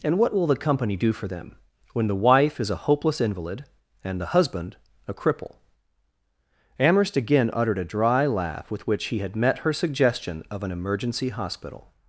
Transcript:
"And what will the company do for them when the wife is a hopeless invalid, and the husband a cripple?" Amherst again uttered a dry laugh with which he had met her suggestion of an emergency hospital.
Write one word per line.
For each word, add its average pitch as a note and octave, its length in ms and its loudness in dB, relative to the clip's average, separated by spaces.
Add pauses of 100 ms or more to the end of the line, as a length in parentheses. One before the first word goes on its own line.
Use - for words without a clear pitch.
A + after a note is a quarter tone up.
"And E3 140 0
what G#3+ 160 2
will F3+ 140 2
the D3 80 4
company C3 400 0
do A2 180 2
for - 140 -6
them - 300 -10 (360)
when A2+ 140 2
the G2+ 80 2
wife C3 440 4
is A2 100 -2
a G2 60 0 (120)
hopeless D3 340 2
invalid, G2+ 440 -4 (380)
and F#2+ 160 -4
the F2 80 -4
husband C#3 500 0 (300)
a G2 60 -8
cripple?" - 440 -2 (1200)
Amherst F#3+ 360 2
again B2+ 380 4
uttered A2+ 240 0
a F#2 80 -2
dry A#2 400 2
laugh F2 460 -2
with - 180 -6
which G#2+ 180 0
he A2+ 120 -4
had G2 180 -6
met B2 240 0
her D#3 140 -2
suggestion C3 760 0
of G2+ 140 -8
an F#2 80 -4
emergency G2+ 580 -4
hospital. F#2+ 640 -10 (160)